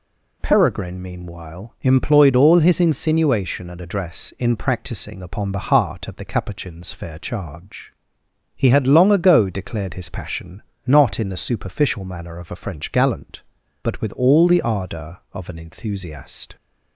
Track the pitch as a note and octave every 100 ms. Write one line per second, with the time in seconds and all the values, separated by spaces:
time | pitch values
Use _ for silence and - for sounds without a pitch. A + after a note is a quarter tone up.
0 | _ _ _ _ - A3 D3 G#2+ F2+ F2+
1 | F#2 F2+ F2 E2+ E2 E2+ A2+ _ B2+ C3
2 | - D3 C#3+ B2+ D3 F3 D#3+ E3+ E3+ D3
3 | - D#3+ D#3 A2+ F#2 - F2 F2 E2+ G2+
4 | E2+ - - - A#2+ A#2 - B2 - A2+
5 | - F#2+ F2+ - G2+ F#2 - C3 F2+ D#2
6 | - - - B2+ - - F2+ E2 - -
7 | F2 D#2 - A2 E2 D2+ F2+ - - _
8 | _ _ _ _ _ - C3 C#3 C3 D3
9 | G3 G3 F#3 C#3+ G2 F#2+ - A2 G2 F2+
10 | - - D#2 - F2+ F#2 _ _ - D3
11 | C3 - G2+ F#2+ - A#2+ - - D3 -
12 | F#2+ F2+ E2+ E2+ E2+ - - D#2 - B2
13 | C3+ D#2+ - - _ _ _ _ A#2 -
14 | G#2 - B2+ D3+ F3 F3 A#2+ G#2 F#2 E2
15 | D#2 E2 _ G2+ F#2 E2 E2 - G#2+ G2
16 | F2 D2 - - - - _ _ _